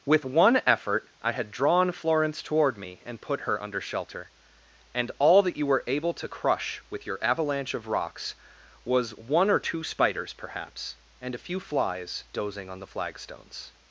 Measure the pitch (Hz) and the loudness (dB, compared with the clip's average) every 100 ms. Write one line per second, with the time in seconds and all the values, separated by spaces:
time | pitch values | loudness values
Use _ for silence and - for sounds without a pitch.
0 | - 151 135 139 202 262 - 113 - 104 | 4 2 4 6 6 6 4 2 2 -2
1 | - _ 113 120 107 120 143 175 185 175 | -2 _ -4 -4 -6 0 4 4 2 0
2 | 160 156 156 147 - 156 143 107 92 90 | 2 2 2 -2 0 2 2 0 -12 -12
3 | 117 117 - 139 - 104 104 98 - 101 | -12 -12 -4 -2 0 -2 -2 -6 -4 -6
4 | 87 90 90 _ _ _ _ _ _ 123 | -6 -10 -12 _ _ _ _ _ _ -4
5 | 123 - 147 190 185 147 143 135 - 143 | -4 4 6 8 6 0 2 2 0 -2
6 | 170 165 117 - 143 113 - - - 104 | -2 -4 -8 -2 0 0 -2 -10 -10 -10
7 | - 98 113 131 151 139 135 120 110 104 | -6 -2 0 0 0 -2 -4 -6 -2 -2
8 | 85 - - - - - - - - 127 | -2 -8 -12 -12 -20 -20 -20 -14 0 0
9 | 117 113 113 156 202 170 - 165 160 - | 0 -10 0 2 4 2 0 -6 -6 2
10 | 117 87 78 - - 87 82 - - - | 2 2 -8 -10 -10 -10 -10 -12 -12 -14
11 | _ _ 127 120 - 185 - 143 104 92 | _ _ -8 -8 -6 -8 -2 0 0 -2
12 | 90 - - 117 104 98 95 95 95 101 | -8 -10 -8 -4 -4 -6 -10 -10 -8 -6
13 | 87 82 - 67 - - - _ _ | -6 -8 -14 -16 -14 -16 -18 _ _